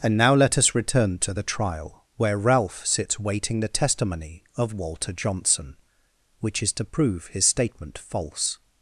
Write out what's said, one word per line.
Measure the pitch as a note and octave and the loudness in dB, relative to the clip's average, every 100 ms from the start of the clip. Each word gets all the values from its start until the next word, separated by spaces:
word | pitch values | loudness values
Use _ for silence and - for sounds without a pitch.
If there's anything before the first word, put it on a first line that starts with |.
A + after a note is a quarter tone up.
And | A#2 G#2+ | 2 4
now | A#2+ | 6
let | C#3 C3+ - | 6 6 4
us | - | 2
return | A#2+ A2 C3 G#2 F2+ | 2 2 2 2 0
to | - | -2
the | G2 | -2
trial, | G2 - G2+ D#2 D2+ - _ - | -4 -2 -2 -2 -8 -14 _ -2
where | A2 G#2 | 0 2
Ralph | A2 C3 F#2+ - - | 4 4 2 -4 -4
sits | - G2+ - | -2 -2 -4
waiting | G#2 G#2 - A2+ | -2 -2 -2 -2
the | A2 | -2
testimony | - D3 - A2 E2 D#2 E2 _ - | 0 0 0 -2 -2 -10 -16 _ -4
of | A#2 | -4
Walter | G#2+ E2 D#2+ - | -2 -6 -6 -8
Johnson, | F2+ A2 F#2+ - - C#2 - _ _ _ _ _ _ | -4 -4 -2 0 0 -2 -18 _ _ _ _ _ _
which | A2 - | -4 -2
is | G#2+ | -4
to | - | -4
prove | - - C#3+ F2 - | -6 0 0 0 -8
his | G2 - | -2 0
statement | - A#2+ - D2+ - | 2 -2 -4 -14 -14
false. | - G#2 D#2 - - - _ _ | -8 -6 -6 -6 -6 -6 _ _